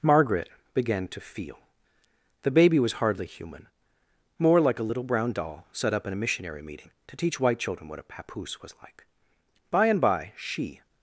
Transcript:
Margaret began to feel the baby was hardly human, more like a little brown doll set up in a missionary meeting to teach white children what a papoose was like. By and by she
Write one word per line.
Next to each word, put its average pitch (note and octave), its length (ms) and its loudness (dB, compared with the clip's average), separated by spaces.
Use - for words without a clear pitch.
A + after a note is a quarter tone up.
Margaret C#3+ 460 4
began G#2+ 360 -2
to - 100 -14
feel - 400 -12
the - 80 -2
baby E3 300 6
was A#2 140 2
hardly G2+ 340 0
human, - 400 -16
more E3 200 6
like C#3 200 2
a A2+ 100 -2
little B2 160 -4
brown A#2+ 300 0
doll D#2+ 400 -8
set G#2+ 200 -2
up G#2 140 -4
in G2 60 -6
a G2 80 -4
missionary E2 420 -6
meeting D2+ 280 -14
to C#3 100 -18
teach E3 240 -4
white B2 180 2
children E2 300 -6
what D2+ 100 -10
a C#2+ 40 -16
papoose - 580 -12
was - 200 -18
like. - 240 -20
By G3+ 160 4
and G#3+ 120 2
by G2 380 2
she - 440 -8